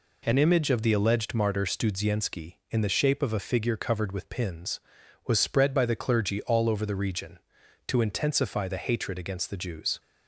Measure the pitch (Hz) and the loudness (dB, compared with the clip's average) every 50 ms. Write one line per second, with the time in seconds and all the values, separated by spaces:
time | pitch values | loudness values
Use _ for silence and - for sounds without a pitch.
0 | _ _ _ _ - 120 117 135 147 165 175 170 151 - 131 113 110 117 107 104 | _ _ _ _ 0 2 4 4 6 6 4 4 4 2 0 2 4 2 4 4
1 | 101 110 120 117 110 - - 110 104 101 95 98 98 - - - 120 107 95 95 | 4 4 2 2 0 -2 0 0 2 2 2 0 -2 -2 -2 0 0 0 0 0
2 | 104 104 104 107 - - - 90 80 85 - _ _ _ - 113 107 98 - - | 0 0 0 0 -2 -4 -6 -8 -10 -10 -14 _ _ _ -2 0 0 0 0 2
3 | - 135 139 - 131 113 110 101 - - - 120 110 117 113 - - - 117 104 | 2 2 2 2 -2 -2 -2 -4 -2 0 0 0 2 0 -2 -2 -2 -2 0 0
4 | 107 98 95 95 - _ - - 120 98 85 80 90 - - - _ _ _ - | 0 -2 -4 -6 -8 _ -6 -4 -4 -4 -4 -6 -8 -10 -10 -10 _ _ _ -20
5 | - - - _ _ - 117 - - - - 135 135 143 131 135 123 117 117 - | -20 -20 -20 _ _ -2 0 0 0 2 2 2 2 4 2 0 2 2 0 -2
6 | - - 123 117 104 - 101 101 - - 117 113 117 113 110 101 107 104 101 95 | 0 0 2 2 2 0 -4 -4 -2 0 2 2 2 2 0 0 -2 -2 -2 -2
7 | 101 98 90 - - 82 87 - _ _ _ _ _ - _ _ _ - - 123 | -2 -2 -2 -4 -8 -10 -16 -20 _ _ _ _ _ -20 _ _ _ 0 2 2
8 | 117 107 - - - 151 - - 127 - - 107 98 92 95 92 - - 120 110 | 2 2 0 0 -2 0 0 0 -2 0 -2 -4 -2 -2 -4 -4 -2 -2 -2 -2
9 | - - 92 90 87 98 95 90 - - 104 92 - 90 82 78 - - - - | -2 -6 -6 -6 -4 -6 -6 -6 -6 -6 -6 -6 -4 -6 -6 -6 -6 -6 -6 -6
10 | _ _ _ _ _ | _ _ _ _ _